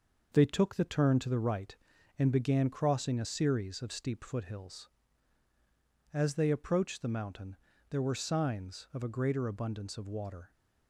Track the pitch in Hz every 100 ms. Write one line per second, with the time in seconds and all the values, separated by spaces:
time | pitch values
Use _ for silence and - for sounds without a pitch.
0 | _ _ _ 147 143 - 196 - - -
1 | 139 131 123 123 117 104 98 - _ _
2 | _ - 135 131 123 135 131 - 151 135
3 | - 120 113 - 151 127 95 95 120 -
4 | - 110 - 127 92 104 92 - - _
5 | _ _ _ _ _ _ _ _ _ _
6 | _ 147 147 143 151 143 - 175 190 -
7 | 123 113 104 - 95 95 _ _ _ 143
8 | 135 123 - 160 151 104 95 - - 123
9 | 120 117 131 135 120 104 113 107 101 -
10 | 101 107 101 90 85 _ _ _